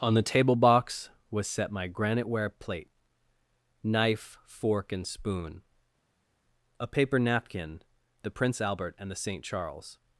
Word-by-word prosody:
On 115 -1 +4
the 110 - +6
table 130 +3 +5
box 120 +1 +5 0.2
was 105 -1 -2
set 105 0 -2
my 95 -3 -4
graniteware 110 +3 0
plate, - - -8 0.9
knife, 110 0 +1
fork, 105 -3 -1
and 95 -3 -5
spoon, 90 -7 -6 1.2
a - - -4
paper 135 -2 +3
napkin, 105 -9 -1 0.4
the - - -6
Prince 125 -2 0
Albert 100 -4 -3
and 100 -1 -10
the 95 - -9
Saint 100 -3 -5
Charles. - - -7
110 Hz, 135 wpm, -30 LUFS, 100-120 Hz, 1.2 s, the